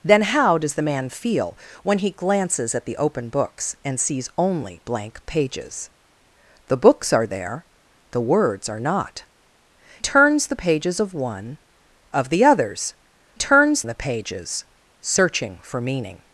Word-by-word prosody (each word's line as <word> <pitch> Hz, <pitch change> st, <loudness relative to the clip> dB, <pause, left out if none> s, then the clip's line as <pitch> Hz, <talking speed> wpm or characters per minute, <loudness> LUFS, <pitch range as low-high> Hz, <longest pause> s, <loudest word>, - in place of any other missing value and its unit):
Then 210 Hz, 0 st, +7 dB
how 235 Hz, -, +4 dB
does 150 Hz, -2 st, -3 dB
the -, -, -2 dB
man 140 Hz, -4 st, -2 dB
feel 225 Hz, -, -3 dB, 0.3 s
when 200 Hz, 0 st, +2 dB
he 200 Hz, 0 st, -1 dB
glances 185 Hz, -8 st, 0 dB
at 120 Hz, -, -5 dB
the 115 Hz, -, -8 dB
open 140 Hz, -5 st, -3 dB
books 140 Hz, -, -3 dB
and 135 Hz, -2 st, -4 dB
sees 130 Hz, -2 st, -1 dB
only 160 Hz, -, -2 dB
blank 115 Hz, -2 st, -8 dB
pages? 150 Hz, -5 st, -5 dB, 0.8 s
The -, -, +1 dB
books -, -, +5 dB
are 115 Hz, 0 st, +3 dB
there 95 Hz, -3 st, -8 dB, 0.5 s
the 120 Hz, -, -1 dB
words 160 Hz, -, +1 dB
are -, -, -8 dB
not. -, -, -3 dB, 0.7 s
Turns 290 Hz, +1 st, +5 dB
the 280 Hz, -, -4 dB
pages 175 Hz, -1 st, -1 dB
of 205 Hz, -4 st, -1 dB
one, 125 Hz, -1 st, -7 dB, 0.5 s
of 135 Hz, -1 st, -1 dB
the 170 Hz, +10 st, +4 dB
others, 290 Hz, 0 st, +4 dB, 0.4 s
turns 290 Hz, +1 st, +5 dB
the 115 Hz, -, -7 dB
pages, 115 Hz, -4 st, -6 dB, 0.4 s
searching 90 Hz, -, +1 dB
for 125 Hz, -, -7 dB
meaning. 120 Hz, -8 st, -6 dB
150 Hz, 145 wpm, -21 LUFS, 120-200 Hz, 0.8 s, Then